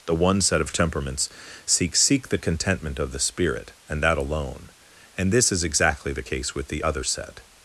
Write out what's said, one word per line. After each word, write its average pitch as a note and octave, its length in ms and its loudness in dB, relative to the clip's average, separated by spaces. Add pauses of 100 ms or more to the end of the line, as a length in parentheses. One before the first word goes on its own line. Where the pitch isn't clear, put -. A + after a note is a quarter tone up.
The E2+ 80 2
one F#2 260 4
set E2+ 200 2
of D2+ 120 -4
Temperaments D2 560 -2 (360)
seek - 300 2
seek - 340 4
the G2 100 2
contentment D#2+ 580 0
of C#2+ 140 -2
the C2 80 -8
spirit, B1 540 -2 (140)
and D#2 140 -2
that D#2+ 160 4
alone; C#2+ 540 -4 (440)
and F#2+ 160 2
this A#2+ 200 4
is F2+ 120 0
exactly D#2 480 0
the C2 140 -6
case - 320 -6
with C#2 140 -6
the D2+ 160 -4
other C#2+ 200 -2
set. - 420 -6 (200)